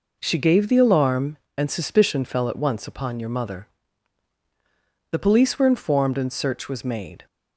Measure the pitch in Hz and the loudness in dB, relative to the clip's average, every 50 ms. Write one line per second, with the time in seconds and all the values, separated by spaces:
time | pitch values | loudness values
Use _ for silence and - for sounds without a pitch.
0 | _ _ _ _ - - - 147 127 160 165 202 208 208 254 254 254 233 190 156 | _ _ _ _ -6 -4 -4 0 2 4 4 4 2 4 4 4 6 6 4 4
1 | 139 131 127 127 135 147 156 _ _ _ _ - 147 143 - - 156 - _ 214 | 4 2 2 0 -2 -4 -6 _ _ _ _ -4 -4 -4 -4 -6 -8 2 _ 2
2 | 202 - - 139 131 - - 127 123 120 - - 147 143 120 107 - - - - | 2 4 0 -4 -4 -2 -2 -2 -2 -2 -4 -2 -2 -2 -2 -4 -8 -12 -10 -8
3 | 135 127 120 117 113 113 120 123 120 104 95 90 101 _ _ _ _ _ _ _ | -8 -8 -6 -8 -8 -6 -6 -6 -6 -6 -8 -12 -12 _ _ _ _ _ _ _
4 | _ _ _ _ _ _ _ _ _ _ _ _ _ _ _ _ _ _ _ _ | _ _ _ _ _ _ _ _ _ _ _ _ _ _ _ _ _ _ _ _
5 | _ _ - 156 - 202 214 233 254 262 - - 269 262 254 - - - 147 139 | _ _ -8 0 2 4 6 6 4 2 2 2 2 2 2 0 0 0 0 2
6 | 135 135 131 135 131 127 - - - 139 131 - - - 135 120 - 127 117 110 | 2 0 0 -2 -4 -4 -4 -4 -4 -4 -4 -4 -8 -8 -8 -6 -6 -6 -6 -6
7 | 95 78 78 - - _ _ _ _ _ _ | -8 -10 -14 -18 -20 _ _ _ _ _ _